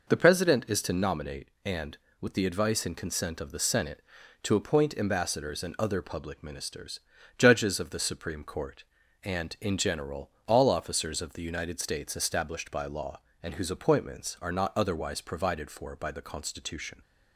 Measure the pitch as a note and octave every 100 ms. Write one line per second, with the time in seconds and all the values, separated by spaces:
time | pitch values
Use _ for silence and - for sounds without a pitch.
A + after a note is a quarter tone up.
0 | _ B2 E3 F#3 F3 B2 - G#2 - F2+
1 | G2 D#2+ D2 C#2 - _ G2+ F2 D2 -
2 | _ _ - - F#2+ F2 G#2+ A2 F2+ E2+
3 | F#2 - F2+ E2 D2+ E2+ - A#2+ D#2 -
4 | _ - - - - G#2 - D3+ D3+ B2
5 | G#2 F#2+ F2 E2 D2 E2+ F2 - G#2+ F#2+
6 | - E2+ D2 C#2 D2+ C#2+ - - - -
7 | _ - - - B2 A#2 G#2 F#2 E2 E2
8 | - E2+ E2+ D2+ C#2+ D#2+ C#2 - - _
9 | _ _ G#2 F2+ E2 - G#2 G2 G2+ D#2+
10 | C#2 C#2 C#2 _ - A#2 C3+ E2+ - -
11 | E2 D#2 E2+ - E2 E2+ E2+ E2 - D#2
12 | - - - F2 D#2 D#2 - D2 D2 D2
13 | C#2 - _ _ E2+ D2+ F2 F2+ - C#3+
14 | - C2+ - - F2 F2+ F#2+ - F#2+ D#2+
15 | D2+ D2 - F2 F#2 E2 C#2+ - C#2+ C#2+
16 | D2+ D2 - D#2 - - - - - -
17 | _ _ _